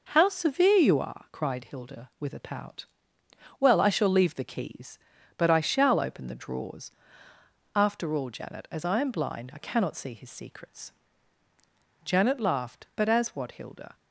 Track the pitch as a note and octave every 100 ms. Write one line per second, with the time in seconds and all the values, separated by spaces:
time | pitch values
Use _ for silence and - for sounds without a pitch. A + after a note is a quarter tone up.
0 | - D4+ G4 - D4+ C4+ F#4 G#4 C4 C#3+
1 | - - - - D3 B2+ - C3+ B2 -
2 | C#3 _ C#3+ C3+ - B2+ - - - _
3 | _ _ _ _ - _ C4+ F3+ G3+ -
4 | G3+ F#3+ F3 - B2+ - A2+ - B2+ -
5 | _ _ _ - E3+ E3 - - C#4 F3+
6 | C3+ - C3 B2+ - B2+ B2+ - - _
7 | _ - - - _ _ _ G3+ G3+ -
8 | D#3+ D3+ C3 - - G2+ - D#3 F3 G#3+
9 | C#4+ G3+ C#3 - B2+ C#3+ - A#3 F3+ -
10 | C3+ A2+ B2 - A#2 - - - - _
11 | _ _ _ _ _ _ _ _ _ _
12 | - F#3 A3 C#4 G#3 C#3 B2 - - -
13 | G#3+ A#3 A#3 - B2 - - - - -
14 | _